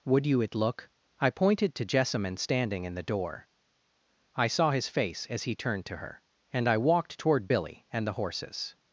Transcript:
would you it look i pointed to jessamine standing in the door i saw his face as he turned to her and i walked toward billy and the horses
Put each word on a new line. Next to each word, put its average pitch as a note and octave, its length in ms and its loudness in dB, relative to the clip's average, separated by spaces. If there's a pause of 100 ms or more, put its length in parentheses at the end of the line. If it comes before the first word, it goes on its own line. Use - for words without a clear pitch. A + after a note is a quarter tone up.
would C3+ 200 4
you C3+ 160 4
it A2 140 -2
look A2 340 -2 (300)
i C#3 100 4
pointed G3 460 2
to B2 100 -4
jessamine G#2+ 520 0
standing A2 460 -2
in F2+ 120 -6
the F2+ 80 -6
door F2+ 440 -4 (880)
i A#2+ 120 2
saw D#3+ 240 2
his C3+ 160 0
face G2+ 420 -2
as A#2+ 140 -4
he A#2+ 120 -4
turned G2+ 300 -4
to F2+ 120 -8
her - 240 -12 (300)
and A#2+ 160 0
i A2+ 100 4
walked D#3+ 420 0
toward C3 300 0
billy F#2 440 -2
and A2 160 -4
the G#2 60 -4
horses - 600 -8 (180)